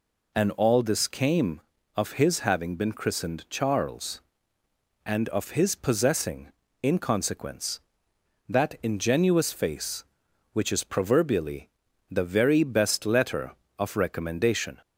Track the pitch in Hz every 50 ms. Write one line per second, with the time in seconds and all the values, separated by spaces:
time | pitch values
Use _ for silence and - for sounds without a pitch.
0 | _ _ _ _ _ _ _ 110 107 101 - - 104 113 120 123 120 110 104 -
1 | - - - - 135 139 165 175 127 87 76 73 _ _ _ _ _ _ _ -
2 | 104 - - - 139 180 165 - - 113 95 85 85 87 90 85 104 110 110 -
3 | - 110 - - - 82 82 78 - _ - - 139 135 139 123 80 69 58 60
4 | - - - - _ _ _ _ _ _ _ _ _ _ _ _ _ _ _ _
5 | _ - 107 107 113 - - 101 - - - 139 180 202 - _ - - 120 101
6 | 117 131 156 - - 92 76 67 69 76 _ _ _ _ _ _ - 135 175 170
7 | - - 113 98 - - 98 - - 71 64 - - - - - _ _ _ _
8 | _ _ _ _ _ _ _ _ _ - 104 127 147 - - - - 113 107 95
9 | - 117 127 156 180 185 175 170 151 - - - - 82 76 67 - - - -
10 | - _ _ _ _ _ _ _ _ _ _ 110 101 - 101 90 - _ - 104
11 | 95 95 123 156 175 147 117 87 78 73 73 71 - _ _ _ _ _ _ _
12 | _ _ 98 95 90 87 90 107 117 139 151 156 160 139 107 110 107 - - -
13 | - 107 110 127 127 - - 76 64 64 - _ _ _ _ - 101 - - 107
14 | 92 85 - - 82 82 82 85 113 117 107 - - - 67 - _ _ _